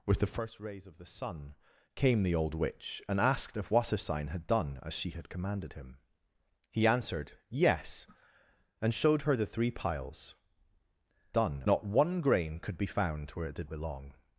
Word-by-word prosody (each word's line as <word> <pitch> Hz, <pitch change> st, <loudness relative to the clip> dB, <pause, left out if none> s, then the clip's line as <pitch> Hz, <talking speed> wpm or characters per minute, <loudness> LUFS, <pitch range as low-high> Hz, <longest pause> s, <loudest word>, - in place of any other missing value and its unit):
With 100 Hz, -1 st, +2 dB
the 105 Hz, -, +1 dB
first 115 Hz, +1 st, -7 dB
rays 100 Hz, -2 st, -11 dB
of 85 Hz, -4 st, -21 dB
the 90 Hz, -, -18 dB
sun 75 Hz, -4 st, -4 dB, 0.4 s
came 125 Hz, -7 st, +3 dB
the 90 Hz, -2 st, +1 dB
old 80 Hz, -1 st, -1 dB
witch 80 Hz, -, -4 dB
and 100 Hz, -1 st, -1 dB
asked 125 Hz, 0 st, +3 dB
if 105 Hz, -, -6 dB
Wassersein 105 Hz, -10 st, +2 dB
had 80 Hz, 0 st, -8 dB
done 75 Hz, -, 0 dB
as -, -, -7 dB
she -, -, 0 dB
had -, -, -13 dB
commanded 95 Hz, +2 st, -6 dB
him. 65 Hz, -3 st, -16 dB, 0.7 s
He 110 Hz, 0 st, +3 dB
answered 110 Hz, -, +3 dB, 0.2 s
"Yes," -, -, +4 dB, 0.7 s
and 110 Hz, +1 st, +4 dB
showed 150 Hz, +6 st, +6 dB
her 145 Hz, -2 st, +3 dB
the 110 Hz, -3 st, -1 dB
three 115 Hz, +3 st, -1 dB
piles; 75 Hz, -, -3 dB, 1.0 s
done 70 Hz, -3 st, 0 dB
not -, -, +3 dB
one 155 Hz, -, +2 dB
grain 85 Hz, -, +1 dB
could 90 Hz, -1 st, -8 dB
be 100 Hz, -, -1 dB
found 75 Hz, -9 st, -3 dB
where 80 Hz, +2 st, -6 dB
it -, -, -13 dB
did 85 Hz, -3 st, -8 dB
belong. 75 Hz, -4 st, -9 dB
95 Hz, 175 wpm, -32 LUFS, 80-110 Hz, 1.0 s, showed